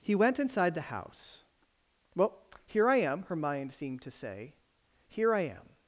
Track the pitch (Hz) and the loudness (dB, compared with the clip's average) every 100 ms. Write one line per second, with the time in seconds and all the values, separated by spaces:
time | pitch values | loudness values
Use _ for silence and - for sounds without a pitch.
0 | - 202 226 254 269 214 180 160 143 107 | 2 4 4 4 -2 2 2 0 -6 -10
1 | - - - - _ _ _ _ _ _ | -10 -16 -18 -18 _ _ _ _ _ _
2 | _ 170 208 - _ - - 214 233 262 | _ 0 0 0 _ -20 -4 2 4 4
3 | 156 151 190 165 147 143 139 - 139 127 | 2 -2 -4 -4 -2 -2 -6 -8 -8 -8
4 | 135 - 120 98 123 _ _ _ _ _ | -12 -12 -10 -10 -14 _ _ _ _ _
5 | _ - 226 214 156 92 - _ | _ 0 2 2 0 -6 -20 _